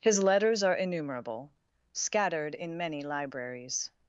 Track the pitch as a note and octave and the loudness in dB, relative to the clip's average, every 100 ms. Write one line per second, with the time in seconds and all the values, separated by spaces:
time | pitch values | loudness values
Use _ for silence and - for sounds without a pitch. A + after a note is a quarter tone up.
0 | A3+ G3+ F#3+ G3 A3 A3+ F#3+ F3 F#3 F3 | 4 6 6 6 4 4 2 2 0 -2
1 | C#3+ B2+ A#2+ A2+ C#3+ _ _ _ _ - | -4 -6 -6 -8 -10 _ _ _ _ -6
2 | - G#3+ F#3+ D#3+ D3+ - E3+ E3 E3+ D3 | -2 0 0 0 -4 -6 -8 -4 -4 -4
3 | C#3+ D3 C#3+ C3+ B2 B2 B2+ - - _ | -4 -4 -4 -6 -8 -10 -8 -8 -8 _